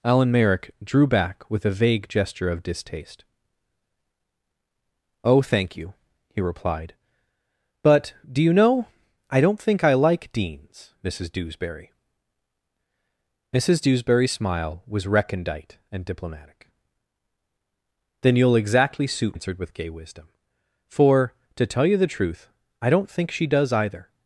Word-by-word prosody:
Alan 125 +1 +4
Merrick 105 -6 +2
drew 135 +8 +4
back 100 -9 -1
with 110 -1 -4
a 105 - +1
vague 115 +1 0
gesture 95 -3 -2
of 85 0 -6
distaste. 85 -1 -10 2.0
"Oh, 130 +4 +5
thank 95 -8 -2
you," 80 +4 -12 0.4
he 105 - -5
replied; 85 -2 -5 0.9
"but, 150 -1 +5 0.2
do 140 +3 0
you 165 +1 +4
know, 230 +5 +5 0.4
I 130 0 +3
don't 200 +7 +3
think 205 -5 0
I 150 -4 +6
like 160 +5 +2
deans, 80 - -9
Missus 85 - -7
Dewsbury." 85 -2 -9 1.6
Missus 155 +7 +2
Dewsbury's 125 -2 +2
smile 85 -4 -5
was 105 -2 -5
recondite 90 -6 -3
and 95 -2 -9
diplomatic. 80 -6 -13 1.5
"Then 125 -1 +4
you'll 125 -1 +5
exactly 125 +6 +2
suit 110 -8 -4
answered 90 +2 -9
with 90 -5 -10
gay 85 - -9
wisdom. 80 0 -18 0.6
"For, 135 -4 +4 0.2
to 125 - +1
tell 130 +6 0
you 200 +3 +3
the 190 - +3
truth, 90 - -6 0.3
I - - 0
don't 185 +5 +2
think 175 -2 -4
she 165 - -2
does 145 -3 +2
either." 100 -6 -3
110 Hz, 135 wpm, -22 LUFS, 90-135 Hz, 2.0 s, I